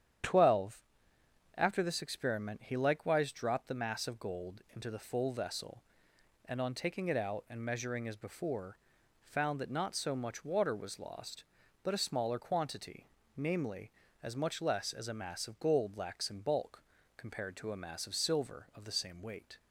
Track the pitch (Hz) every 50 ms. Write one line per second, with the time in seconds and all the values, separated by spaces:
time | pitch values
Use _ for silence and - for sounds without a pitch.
0 | _ _ _ _ - - - 185 170 139 113 101 95 107 - - _ _ _ _
1 | _ _ _ _ _ _ _ _ _ _ - - - 185 - - 175 170 165 -
2 | 160 - - - - 131 113 107 104 104 107 - - - 131 127 131 139 151 151
3 | - 170 160 151 147 135 - - - 113 120 131 _ - 135 123 120 113 110 -
4 | - - 120 113 - 104 90 90 90 90 95 101 - _ - 117 - 120 110 104
5 | - - - 123 127 131 123 120 98 90 - - - - - - _ _ _ _
6 | _ _ _ _ _ _ _ _ _ - 127 127 127 127 127 - - 175 - -
7 | 185 175 151 120 104 98 104 104 - _ 120 117 117 117 120 120 123 123 120 120
8 | 117 113 107 107 - 98 - - 175 165 139 104 92 92 104 _ _ _ _ _
9 | _ _ _ _ _ - - 143 147 151 147 135 131 - 127 156 185 196 - -
10 | - 156 135 127 120 117 - - - 143 170 208 202 156 113 101 98 101 - -
11 | 101 - - - - - - - - _ _ _ - _ _ _ _ 180 196 196
12 | - - 147 127 117 113 120 117 - - 185 170 156 135 - 107 - - - -
13 | - - _ _ _ _ _ 139 139 156 180 180 147 110 98 95 101 - _ _
14 | - _ _ _ - 117 117 135 151 127 - - 165 160 113 98 - - - -
15 | 113 117 110 110 98 90 87 - - - 107 _ - 160 156 139 113 104 101 104
16 | 92 87 - - - - 104 98 101 143 151 131 - - - - _ _ _ _
17 | _ _ _ - - 110 - - 101 95 92 - - 107 104 95 90 85 82 -
18 | - 104 98 - - - 160 151 131 113 - - - - - 110 104 107 - -
19 | - 92 90 87 101 113 104 87 - _ - - _ _